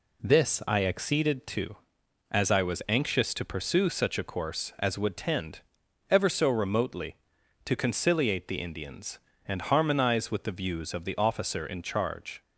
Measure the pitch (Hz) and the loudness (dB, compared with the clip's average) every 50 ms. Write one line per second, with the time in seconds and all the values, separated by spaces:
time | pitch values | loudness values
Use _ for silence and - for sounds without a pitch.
0 | _ _ _ _ - 101 135 160 139 - - - - - 107 104 95 92 87 - | _ _ _ _ 4 6 6 6 6 4 -2 -4 0 2 2 4 4 2 0 -2
1 | - - 147 151 156 151 143 131 - - - 107 90 82 - - _ _ _ _ | -2 0 0 2 4 2 0 0 -6 -6 -4 -4 -4 -4 -8 -16 _ _ _ _
2 | _ _ _ _ _ _ - 101 101 95 104 95 92 90 87 - - - 107 127 | _ _ _ _ _ _ 0 2 4 4 4 4 4 2 -2 -4 -2 0 0 0
3 | 147 - - - 117 - - - - - - 95 - - - 180 202 170 - - | 0 2 2 0 0 0 -2 -6 -6 -4 -4 -4 -2 2 2 2 2 2 0 0
4 | 123 98 - - 90 - - 90 82 78 - - - - - - 98 98 - 101 | -2 -2 -2 -4 -6 -4 -4 -4 -4 -4 -6 -8 -10 -10 -6 -2 -2 -2 0 0
5 | 104 104 92 - - 170 160 120 80 78 - - _ _ _ _ _ _ _ _ | -2 -2 -2 -2 -4 -2 -2 -2 -2 -6 -12 -16 _ _ _ _ _ _ _ _
6 | _ _ 185 196 196 180 - - 165 139 123 110 101 95 101 113 123 - - 87 | _ _ 4 4 4 2 2 2 2 2 4 2 2 2 2 2 0 0 -4 -8
7 | 80 76 - _ _ _ _ _ _ _ _ _ _ - 127 - - 123 110 - | -8 -8 -10 _ _ _ _ _ _ _ _ _ _ -4 -2 0 0 -2 -2 2
8 | - 170 175 160 143 110 98 90 - - 98 69 - 87 80 80 76 69 65 - | 2 2 4 4 2 2 2 0 -2 -4 -6 -4 -4 -6 -6 -8 -8 -10 -10 -12
9 | - - - - _ _ _ _ _ - 98 92 - - 139 156 160 151 143 143 | -12 -14 -14 -14 _ _ _ _ _ -6 -4 -4 0 2 4 4 4 4 2 2
10 | 127 123 117 113 104 - 110 101 _ 110 95 95 95 92 87 82 82 - - 87 | 2 2 2 0 0 -2 -6 -4 _ -6 -6 -4 -4 -4 -2 -4 -6 -6 -8 -6
11 | 85 98 - - 107 110 110 - 90 - - 170 156 - 92 90 82 - - 107 | -6 -6 -2 0 0 0 0 -2 -6 -4 -4 -6 -6 -6 -8 -8 -8 -4 -2 -2
12 | 95 80 80 82 - - - - _ _ _ | -2 -2 -4 -8 -12 -16 -18 -18 _ _ _